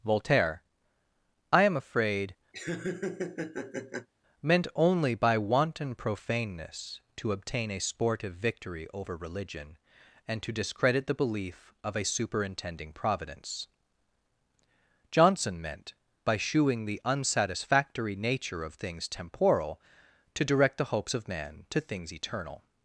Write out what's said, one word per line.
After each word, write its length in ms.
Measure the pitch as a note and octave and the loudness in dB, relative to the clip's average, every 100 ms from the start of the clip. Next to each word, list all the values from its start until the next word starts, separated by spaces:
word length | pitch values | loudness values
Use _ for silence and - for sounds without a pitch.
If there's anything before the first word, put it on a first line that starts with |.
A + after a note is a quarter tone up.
Voltaire, 600 | A2 G#2+ - C#3 E2+ D#2+ _ _ _ _ _ _ _ _ _ | 2 0 4 4 4 -2 _ _ _ _ _ _ _ _ _
I 100 | E3+ | 6
am 140 | G3+ D3+ | 6 2
afraid, 560 | - B2 G#2+ G2+ G2 - _ - D#3+ E3+ F#3 F3+ F#3+ - F3+ - D#3+ - - C#3 - B2+ - _ _ _ | -2 0 2 0 -4 -8 _ -12 -8 -4 -4 -4 -6 -4 -8 -6 -6 -6 -8 -8 -8 -10 -12 _ _ _
meant 240 | C#3+ F3+ - | 2 2 2
only 400 | - E3+ F#3 C#3+ | 2 4 4 2
by 240 | A#2 A#2 A2 | 4 4 4
wanton 560 | G2+ B2+ D#3 - C#3+ | 4 4 4 -2 -8
profaneness 1040 | A#2 A#2 G#2 - A#2 A2+ F2 D#2 - - - _ - | -4 -2 -2 -2 -2 -2 -8 -10 -12 -14 -14 _ -6
to 140 | A2+ | -2
obtain 400 | F#2+ - B2+ A2 | -2 -2 -4 -2
a 80 | G2 | -4
sportive 560 | - - A#2 A2+ G2+ | -6 0 0 0 -4
victory 520 | F2 A2+ - F#2 E2 D#2+ | -2 -4 -4 -10 -8 -8
over 240 | G2+ G2 E2+ | -8 -8 -8
religion, 600 | E2+ F#2 F#2 D#2 D2 D#2+ _ _ - _ - | -6 -6 -8 -10 -14 -18 _ _ -20 _ -6
and 160 | A2 | -6
to 100 | - | -4
discredit 540 | A2 G2+ - C3 B2+ C#3 | -4 -4 2 4 4 0
the 80 | |
belief 580 | C3 C3 G#2+ F#2+ - - _ | 0 0 0 -4 -10 -20 _
of 140 | G#2+ G#2 | -6 -2
a 80 | |
superintending 880 | G2 - A2+ A2 G2 F#2 F2+ E2 D#2 | -2 -2 -2 -2 -2 -4 -8 -8 -12
Providence: 760 | - G#2+ F#2+ D2 D#2 - - - _ _ _ _ _ _ _ _ _ _ _ _ _ _ | -4 0 0 -4 -12 -12 -12 -12 _ _ _ _ _ _ _ _ _ _ _ _ _ _
Johnson 520 | - G#2 G3 - F2 | 6 6 6 -2 -4
meant, 320 | D#2+ C#2+ - _ _ _ | -8 -8 -14 _ _ _
by 120 | - G#2+ | 0 0
shewing 500 | - D#3 C#3+ A#2 G#2+ | 4 4 4 2 -2
the 140 | G#2 | -2
unsatisfactory 1120 | B2 C#3 C3+ - G2+ F2+ - C#3 C#3 - A2 G2 | 0 0 0 2 0 -2 2 2 2 -4 -4 -2
nature 480 | A2+ B2+ - F2 | -2 -2 -4 -6
of 100 | D#2+ | -6
things 320 | - G2 E2 - | -6 -8 -8 -10
temporal, 720 | - F2 - F#3+ G#2+ D2+ D#2 _ - _ _ _ | -10 -12 2 4 4 2 -8 _ -20 _ _ _
to 100 | - | -4
direct 320 | C#3 C#3 C3+ - | 2 6 4 4
the 160 | C#3+ | 0
hopes 220 | A2 - | 0 0
of 140 | B2 G#2 | -6 -4
man 380 | E2+ D2 D#2+ E2+ | -6 -6 -10 -4
to 100 | D#3 | -4
things 320 | - G2+ E2 | -2 -8 -8
eternal. 520 | E2 - G#2+ D#2 C#2 _ _ | -10 -8 -6 -8 -12 _ _